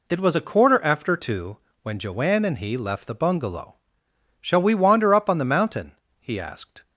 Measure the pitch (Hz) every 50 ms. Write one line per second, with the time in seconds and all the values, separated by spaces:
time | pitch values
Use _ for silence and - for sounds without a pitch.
0 | _ _ 175 175 190 185 151 165 - - - 202 233 262 262 - - 151 147 -
1 | - - 175 - - - 107 92 85 92 104 _ _ _ _ _ _ 113 107 101
2 | 107 101 92 107 135 175 202 214 214 196 143 95 101 104 117 127 113 98 101 -
3 | - - 113 - 156 175 185 170 120 101 87 82 - - _ _ _ _ _ _
4 | _ _ _ _ _ _ _ _ - - - 180 180 208 226 196 185 190 214 226
5 | 220 202 202 208 208 - 180 160 131 127 139 165 214 220 - 107 82 71 _ _
6 | _ _ _ _ _ - 113 98 85 73 - - - _ _ - _ _ _